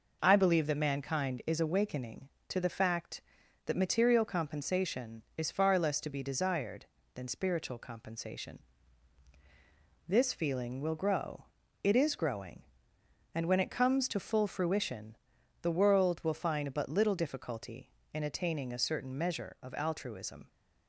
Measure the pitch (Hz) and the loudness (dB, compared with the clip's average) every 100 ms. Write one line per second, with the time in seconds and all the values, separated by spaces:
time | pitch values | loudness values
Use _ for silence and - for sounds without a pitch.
0 | _ _ 170 202 185 165 147 147 151 143 | _ _ 6 6 6 4 2 0 2 0
1 | - 156 135 127 - 156 156 185 208 139 | -2 -2 0 -2 -2 0 2 2 0 -2
2 | 117 120 135 _ _ 185 170 - 190 170 | -6 -10 -16 _ _ -2 -2 2 0 0
3 | _ - _ _ _ _ - - 185 - | _ -18 _ _ _ _ -4 0 2 4
4 | 240 233 220 180 151 151 - 185 185 - | 6 4 4 -2 -2 -4 -2 0 0 -4
5 | 113 113 - - 156 - 196 190 160 143 | -8 -12 -12 -6 -4 2 4 4 2 -2
6 | 151 139 131 131 185 170 110 95 - _ | -4 -4 -4 -2 0 0 -4 -8 -16 _
7 | _ - 127 - 185 170 - 120 - 113 | _ -10 -10 -4 0 0 -4 -10 -8 -12
8 | - 113 110 110 - - _ _ _ _ | -10 -10 -10 -10 -10 -12 _ _ _ _
9 | _ _ - - - - _ _ _ _ | _ _ -20 -20 -20 -20 _ _ _ _
10 | - 202 269 - 151 127 120 131 151 160 | 2 2 2 0 -2 0 -2 -4 -4 0
11 | 196 175 - - - _ _ _ 196 220 | 0 0 -2 -10 -16 _ _ _ 4 4
12 | 302 - 156 107 95 - - _ _ _ | 4 2 -2 -2 -8 -14 -20 _ _ _
13 | _ _ _ 170 165 185 - - 254 269 | _ _ _ -4 2 2 2 2 2 2
14 | 254 202 - 214 208 - 175 202 - 110 | 0 -4 0 0 2 0 0 0 -2 -6
15 | 107 - _ _ _ _ 175 165 202 196 | -10 -18 _ _ _ _ -2 4 6 6
16 | 185 170 160 156 175 151 143 139 - 165 | 4 2 -2 0 0 0 -2 -2 0 2
17 | 214 185 165 127 - 113 - 110 - _ | 2 2 -2 -4 -6 -8 -8 -12 -14 _
18 | _ 156 151 - 175 160 127 120 - 151 | _ -6 -4 -2 -2 -2 -4 -4 -2 -2
19 | 131 131 175 165 95 - 127 - 156 156 | -4 -4 -2 -4 -8 -12 -10 -4 -4 -4
20 | 127 98 95 73 - _ _ _ | -8 -8 -10 -12 -18 _ _ _